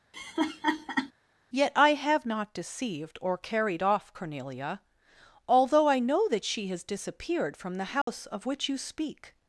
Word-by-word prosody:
Yet 275 0 +3
I 295 +2 +9
have 295 +1 +2
not 215 -2 -4
deceived 170 - -7
or 185 0 -1
carried 210 -2 -1
off 200 +1 +2
Cornelia, 145 +1 -8 0.7
although 270 +4 +7
I 275 -2 +6
know 305 - +3
that 205 - 0
she 215 -5 -2
has 180 -2 -6
disappeared 280 - -4
from 185 -1 -8
the 190 0 -5
house 270 -4 -2
of 205 - -10
which 275 +2 -1
you 275 -1 -2
speak. 310 +3 -7
220 Hz, 145 wpm, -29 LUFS, 185-280 Hz, 0.7 s, I